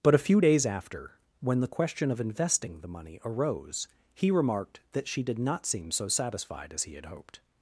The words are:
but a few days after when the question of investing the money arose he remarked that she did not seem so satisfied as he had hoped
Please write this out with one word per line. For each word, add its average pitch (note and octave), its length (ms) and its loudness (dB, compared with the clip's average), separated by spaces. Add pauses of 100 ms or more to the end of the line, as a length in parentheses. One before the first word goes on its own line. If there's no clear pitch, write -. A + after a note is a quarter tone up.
but D3+ 120 10
a C#3+ 40 6
few - 220 6
days D#3 260 6
after - 540 -8 (220)
when B2+ 180 2
the B2 80 2
question D#3 420 -2
of A#2+ 120 -2
investing A2 580 -2
the E2 80 -12
money D#2+ 380 -14
arose A2+ 640 -4 (260)
he F#3+ 160 2
remarked B2 480 0 (140)
that C3+ 160 -4
she C3+ 140 -4
did A#2+ 160 -4
not C3+ 280 -4
seem E2 240 -4
so G2+ 180 -4
satisfied G2+ 640 -4
as - 120 -4
he D2+ 100 -10
had C#2+ 120 -14
hoped D#2 340 -16 (220)